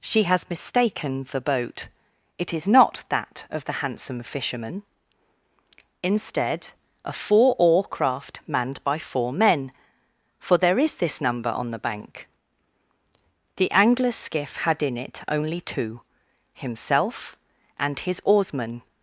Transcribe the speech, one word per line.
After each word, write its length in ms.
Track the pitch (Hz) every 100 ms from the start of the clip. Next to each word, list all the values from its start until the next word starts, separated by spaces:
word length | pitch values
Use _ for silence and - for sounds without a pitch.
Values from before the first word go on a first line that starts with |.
She 220 | - 220
has 260 | 175 180 -
mistaken 760 | 170 - 247 247 - 143 135 135
the 80 | 135
boat; 480 | 135 135 120 - - _ _ _ _ -
it 140 | 175
is 140 | 160 180
not 380 | 247 - - -
that 360 | 127 - - -
of 140 | 151
the 140 | - -
handsome 400 | 139 120 - 123
fisherman! 580 | 117 139 - 120 113 185 _ _ _ _ _ _ _ _ _ _ _ _
Instead, 720 | 180 208 - - 123 165 - _ _ _
a 80 | -
four 420 | - - 208 254 -
oar 260 | 170 170
craft, 560 | 196 - 143 127 - - -
manned 360 | 143 123 135
by 120 | - 156
four 360 | - 135 120
men, 400 | 143 220 156 135 _ _ _ _ _ _ _
for 180 | - 175
there 220 | 180 196
is 160 | 302
this 260 | - 165 -
number 300 | 131 120 117
on 200 | 117 120
the 80 | 113
bank. 500 | 120 104 - - - _ _ _ _ _ _ _ _ _ _ _ _ -
The 140 | 185
anglers 420 | 185 214 247 247
skiff 420 | - - 151 143 -
had 240 | 165 156
in 160 | 143 120
it 240 | 127 - -
only 320 | 151 156 170
two 420 | - - 113 117 _ _ _ _ _
himself 840 | - 131 113 - 143 208 - - - _ _ _ -
and 220 | 143 139
his 220 | - 180
oarsman. 580 | - 208 190 139 113 120 _ _